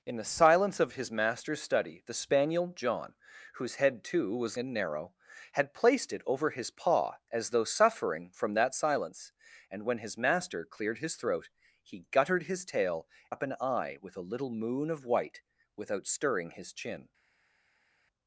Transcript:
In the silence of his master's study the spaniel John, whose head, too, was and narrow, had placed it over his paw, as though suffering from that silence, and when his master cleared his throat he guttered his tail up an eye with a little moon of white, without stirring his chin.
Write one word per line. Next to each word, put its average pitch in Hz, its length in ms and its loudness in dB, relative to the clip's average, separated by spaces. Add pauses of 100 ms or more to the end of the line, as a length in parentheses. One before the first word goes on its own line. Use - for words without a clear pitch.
In 123 120 -8
the 110 80 -6
silence 170 560 6
of 139 160 2
his 113 160 -6
master's 113 500 0
study 87 460 0
the 117 80 -8
spaniel 156 520 2
John, 120 460 -4 (400)
whose 123 220 -8
head, 131 280 2
too, 120 320 -2
was 120 220 -2
and 127 140 -4
narrow, 87 400 -2 (400)
had 143 220 0
placed 240 400 4
it 92 120 -8
over 135 260 0
his 123 180 -8
paw, 123 480 2 (120)
as 117 200 -4
though 117 160 2
suffering 92 640 2
from 107 240 -4
that 117 200 4
silence, 113 600 -2 (360)
and 104 140 -10
when 117 140 0
his 104 180 -10
master 127 480 0
cleared 110 360 -4
his 160 160 -6
throat 90 340 -2 (340)
he 92 260 -16
guttered 165 340 2
his 180 200 -6
tail 90 420 -2 (240)
up - 120 -8
an 135 200 -4
eye 98 400 -2
with 98 160 -12
a 92 140 -8
little 123 200 -4
moon 120 380 -2
of 147 160 -6
white, 117 380 0 (340)
without 101 280 -6
stirring 98 460 -2
his - 220 -14
chin. 85 340 -10 (1200)